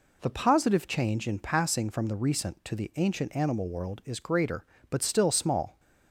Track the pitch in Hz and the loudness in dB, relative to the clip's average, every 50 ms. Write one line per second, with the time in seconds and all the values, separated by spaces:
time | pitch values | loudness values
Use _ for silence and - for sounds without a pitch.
0 | _ _ _ _ - 127 - - - 240 277 320 - 233 202 175 - - - - | _ _ _ _ -6 -6 -6 2 4 4 4 6 4 4 2 2 0 -2 -2 0
1 | 127 110 110 110 - 120 104 101 - - - 160 175 160 - 127 110 107 - - | 2 2 2 0 0 -2 -4 -4 -2 0 0 0 2 0 0 -2 -2 -2 -2 -2
2 | 113 107 107 101 117 143 147 - - 98 - _ _ - 117 107 104 - _ - | -2 -2 -2 0 0 0 0 0 -4 -6 -8 _ _ -8 -6 -4 -6 -6 _ 0
3 | 175 196 190 - 147 110 - 139 151 151 123 107 95 87 87 87 90 92 101 - | 0 0 0 -2 -4 -4 -2 -2 0 0 0 0 -2 -4 -4 -4 -4 -6 -6 -8
4 | _ - 120 - _ - 160 175 165 - 87 - - _ - - - _ - - | _ -10 -10 -10 _ 0 0 2 2 0 -2 -8 -8 _ -20 -20 -8 _ -4 -2
5 | - - - 220 208 165 - - - 165 135 92 - - - _ _ _ _ _ | -2 0 2 4 4 4 2 2 0 0 0 0 -2 -4 -10 _ _ _ _ _
6 | _ _ | _ _